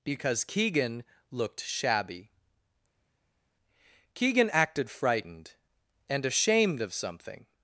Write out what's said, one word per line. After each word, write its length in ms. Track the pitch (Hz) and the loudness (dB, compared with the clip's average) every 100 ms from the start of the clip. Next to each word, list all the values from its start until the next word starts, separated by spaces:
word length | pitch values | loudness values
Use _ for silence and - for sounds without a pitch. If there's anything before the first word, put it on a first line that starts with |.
Because 400 | - 139 139 120 | -6 -4 -2 -2
Keegan 600 | - 196 220 156 123 117 - _ _ | -2 -2 0 0 0 -6 -12 _ _
looked 340 | 123 110 - | -4 -4 -4
shabby. 680 | - - 127 107 92 87 107 _ _ _ _ _ _ _ _ _ _ _ _ _ _ _ _ _ _ | -8 -2 2 2 0 -10 -14 _ _ _ _ _ _ _ _ _ _ _ _ _ _ _ _ _ _
Keegan 360 | - 254 247 226 | 0 2 4 4
acted 400 | 156 156 - 120 | 4 2 0 -4
frightened 640 | - 127 113 85 82 - _ _ _ _ _ - | 0 0 0 -2 -16 -18 _ _ _ _ _ -6
and 160 | 139 | -2
ashamed 560 | 135 - - 220 208 139 | 0 0 4 4 4 0
of 140 | 104 | -6
something. 520 | - 98 85 - 101 - _ | -6 -8 -8 -14 -16 -18 _